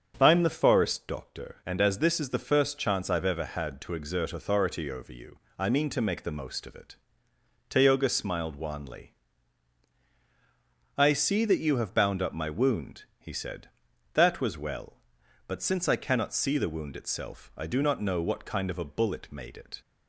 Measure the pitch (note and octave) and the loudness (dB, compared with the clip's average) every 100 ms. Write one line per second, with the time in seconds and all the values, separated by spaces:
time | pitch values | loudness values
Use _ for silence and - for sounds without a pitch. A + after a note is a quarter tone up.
0 | _ - C#3 F3 E3+ - C3 G#2 F2 - | _ 4 6 8 4 4 6 6 4 -2
1 | - C#2 - - B1 - - F2+ G2+ G2 | -6 -8 -8 -12 -12 -10 -6 2 2 4
2 | D#3+ - C3+ A#2+ - D3 C#3 - - F#2+ | 0 0 -2 -4 2 2 2 -2 0 0
3 | F2+ F2 F#2 E2 D#2 - D#2 C#2+ - E2 | 0 0 2 0 -4 -4 -6 -6 -6 -6
4 | D2 F2+ D#2+ E2 - G2+ F#2 - D2 B1+ | -4 -2 -2 -4 0 2 2 -2 -6 -6
5 | B1 B1 A1+ - _ - F#2+ C3+ D3+ C3+ | -10 -16 -16 -20 _ -4 0 2 0 0
6 | G#2+ E2+ - D2+ C2+ - - - G1+ - | 0 -2 -4 -6 -8 -10 -12 -18 -20 -20
7 | _ _ _ _ _ _ _ C3 C3+ C3+ | _ _ _ _ _ _ _ 4 4 4
8 | C3 - G2 E2+ E2 C#2+ D2+ D2 C#2 A1 | 2 0 -2 -2 -4 -4 -6 -6 -10 -14
9 | - _ _ _ _ _ _ _ _ _ | -16 _ _ _ _ _ _ _ _ _
10 | _ _ _ _ _ _ _ _ _ - | _ _ _ _ _ _ _ _ _ 2
11 | C#3+ C#3+ - G3+ A3 E3+ D3+ C3 G#2+ - | 4 4 2 2 4 2 4 2 2 2
12 | G2+ F#2+ F2+ D#2+ D#2 D#2+ C3+ G2 A#1+ - | 2 2 -2 -2 -4 2 2 2 -4 -16
13 | - _ - D2 - G1+ - _ _ _ | -20 _ -10 -8 -8 -10 -16 _ _ _
14 | _ - F3 F3 B2 D2 D2 B1+ G#1 _ | _ 4 4 4 -4 -2 -6 -6 -10 _
15 | _ _ _ _ - F#2 - F#3 D#3+ B2 | _ _ _ _ -8 -6 -2 -2 0 -2
16 | - B2 G#2+ - - C#3+ F#2+ D#2+ D2 C2 | 0 0 0 -2 -2 0 0 -2 -6 -8
17 | - - B1 G1+ - - D#2+ B2+ D3 C3+ | -8 -6 -6 -10 -16 -8 -2 0 2 0
18 | G2+ F2+ E2+ - - G2+ F#2+ E2+ D2+ - | 0 0 0 -2 -2 -2 -2 -4 -6 -2
19 | A2 E2 - C#2+ A#1+ - - - _ _ | -2 -2 -8 -12 -12 -14 -16 -18 _ _